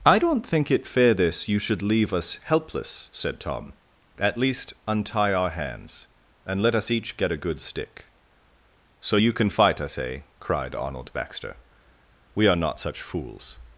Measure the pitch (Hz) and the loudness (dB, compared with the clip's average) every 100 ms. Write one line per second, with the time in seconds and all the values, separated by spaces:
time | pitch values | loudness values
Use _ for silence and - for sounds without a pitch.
0 | 143 196 339 269 - 160 143 131 - 127 | 6 6 4 2 0 0 2 0 2 4
1 | 123 95 85 78 - 104 - 101 101 113 | 6 6 2 2 0 0 0 -2 2 2
2 | 104 90 - - - 160 160 69 - - | 2 2 0 -2 0 0 0 -6 -6 -8
3 | - - 78 65 - 62 57 - _ _ | -12 -6 -6 -4 -6 -8 -10 -18 _ _
4 | _ - 101 117 131 127 - - - 107 | _ -2 -2 0 0 0 -4 -8 -4 -2
5 | 101 110 104 95 90 82 71 57 50 - | -2 0 2 2 0 -2 -6 -8 -10 -10
6 | - _ _ _ - 95 110 113 - 117 | -12 _ _ _ -6 0 2 2 0 -2
7 | 110 - 92 80 87 71 - - - - | -4 -4 -2 -2 -4 -4 -6 -8 -10 -14
8 | - _ _ _ _ _ _ _ _ _ | -20 _ _ _ _ _ _ _ _ _
9 | - 104 113 113 104 - 98 78 73 - | 0 4 4 4 0 4 4 4 -4 -4
10 | 64 67 - _ - 80 65 62 67 67 | -6 -8 -14 _ -4 -2 -2 -6 -6 -8
11 | 60 64 - - 50 - _ _ _ _ | -10 -8 -8 -10 -12 -14 _ _ _ _
12 | _ _ _ - 107 87 80 - 80 - | _ _ _ 2 4 4 0 -2 -6 -6
13 | - 85 64 52 - - - | -8 -8 -8 -12 -16 -16 -20